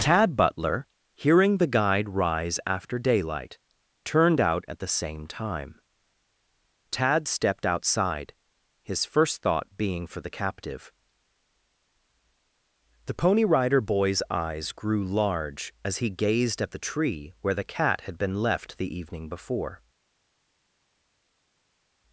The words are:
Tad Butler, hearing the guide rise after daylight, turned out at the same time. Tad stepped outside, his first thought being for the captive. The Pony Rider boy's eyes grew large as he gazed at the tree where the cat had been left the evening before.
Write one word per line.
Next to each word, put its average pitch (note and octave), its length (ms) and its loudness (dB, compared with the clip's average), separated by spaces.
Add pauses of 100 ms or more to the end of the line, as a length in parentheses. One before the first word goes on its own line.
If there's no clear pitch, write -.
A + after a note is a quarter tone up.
Tad D#3+ 340 4
Butler, E2 520 0 (260)
hearing F#3 460 4
the F3 80 2
guide G#2 420 2
rise E2+ 560 0
after F#2+ 320 -4
daylight, F2 600 0 (440)
turned E3 380 4
out F2 260 2
at - 120 -10
the F#2 80 -6
same D#2 400 -4
time. E2+ 520 -8 (1080)
Tad C#3+ 380 0
stepped - 400 0
outside, F2 680 -2 (480)
his - 240 -4
first - 380 0
thought E2 340 -2
being F2+ 300 -2
for - 120 -10
the D2 120 -10
captive. F2 600 -8 (2250)
The A#2+ 80 -6
Pony G#3 320 4
Rider C3+ 340 4
boy's G2 520 2
eyes D#2+ 400 -4
grew G#2+ 320 -2
large F#2 680 -2 (140)
as G2 120 -2
he A#2+ 120 -2
gazed A2 540 0
at F#2+ 80 -6
the - 140 -12
tree F2 560 -4
where G2 120 0
the F#2+ 180 -4
cat D3 340 0
had F2 120 -8
been F#2+ 160 0
left G#2 460 -2
the F#2+ 120 -4
evening D#2+ 380 -10
before. F2 540 -6 (2250)